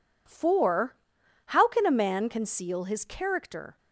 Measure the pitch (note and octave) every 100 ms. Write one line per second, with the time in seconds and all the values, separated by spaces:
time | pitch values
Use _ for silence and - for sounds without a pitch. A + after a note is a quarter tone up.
0 | _ _ - - D#4+ F#4+ G#3+ F3 B3 _
1 | _ _ _ _ - D4 A#4 A#4 G4+ B3
2 | G3 F#3+ A3+ A3+ G#3 - F3 F3+ F3+ G#3+
3 | - - F#4+ F#4 - E3 - - _